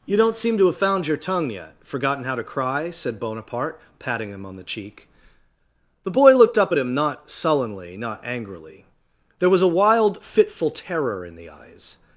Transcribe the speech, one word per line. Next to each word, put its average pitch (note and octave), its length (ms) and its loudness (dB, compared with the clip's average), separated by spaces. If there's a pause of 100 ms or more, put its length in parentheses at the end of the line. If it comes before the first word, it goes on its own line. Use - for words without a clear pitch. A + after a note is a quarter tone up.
"You G3 120 0
don't A3 200 2
seem A3+ 200 0
to G3 80 6
have F3 120 2
found G3 300 0
your D3+ 100 0
tongue F3 320 -4
yet. F2 340 -12
Forgotten C3+ 400 -4
how C3 120 -4
to A#2 80 -6
cry?" C#3 460 -4
said B2 300 -6
Bonaparte, A#2 600 -8 (200)
patting A2+ 300 -6
him G2 160 -12
on F#2+ 100 -14
the F#2 80 -16
cheek. - 440 -12 (960)
The F#3+ 80 -6
boy C4 240 8
looked A#3 220 6
up F#3+ 160 2
at D#3+ 80 2
him B2 160 -2
not C#3+ 360 -4
sullenly, G#2 680 -2
not A2 260 -8
angrily. F#2+ 640 -10 (540)
There F3+ 100 4
was F3+ 120 4
a F#3+ 60 4
wild, G#3 560 2
fitful G#3 460 2
terror C3 560 -4
in E2+ 100 -14
the E2 140 -16
eyes. - 480 -18 (180)